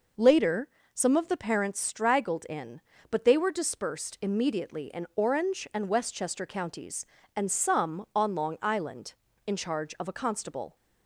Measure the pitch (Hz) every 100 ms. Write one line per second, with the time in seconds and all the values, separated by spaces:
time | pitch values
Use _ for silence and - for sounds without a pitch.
0 | _ - 233 311 190 180 277 _ _ -
1 | 247 294 330 359 214 214 202 - - -
2 | 226 269 220 165 - 151 120 127 _ -
3 | _ - 240 294 370 339 320 - 175 156
4 | - - 202 202 269 190 156 156 139 -
5 | 170 - 220 285 370 370 - 214 196 220
6 | 240 - 180 - 185 202 170 - 87 -
7 | - _ _ - 196 - - 339 160 165
8 | 214 214 214 175 156 160 214 214 151 123
9 | - _ _ _ - 202 180 156 156 -
10 | 170 - 247 214 - 135 95 _ _ _